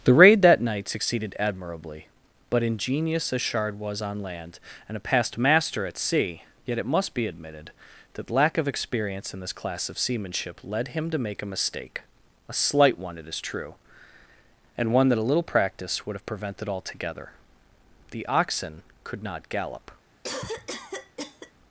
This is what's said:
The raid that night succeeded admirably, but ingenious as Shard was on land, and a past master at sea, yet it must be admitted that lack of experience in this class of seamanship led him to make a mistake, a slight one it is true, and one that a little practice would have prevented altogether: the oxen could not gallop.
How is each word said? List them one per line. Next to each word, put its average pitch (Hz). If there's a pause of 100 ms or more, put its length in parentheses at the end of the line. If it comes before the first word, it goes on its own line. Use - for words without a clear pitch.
The 127
raid 196
that 175
night 107
succeeded 107
admirably, 85 (420)
but 120
ingenious 143
as 127
Shard 107
was 104
on 104
land, 85 (300)
and 110
a -
past 123
master 131
at 87
sea, 101 (240)
yet 120
it 101
must 165
be 117
admitted 80 (460)
that -
lack 139
of 147
experience 104
in 95
this 90
class -
of -
seamanship 95
led 113
him 160
to 160
make 107
a 101
mistake, - (480)
a -
slight 143
one 87
it 78
is 80
true, 73 (1000)
and 113
one 131
that 117
a 110
little 160
practice -
would 104
have -
prevented 101
altogether: 87 (800)
the 113
oxen 98 (200)
could 101
not 92
gallop. 80 (1800)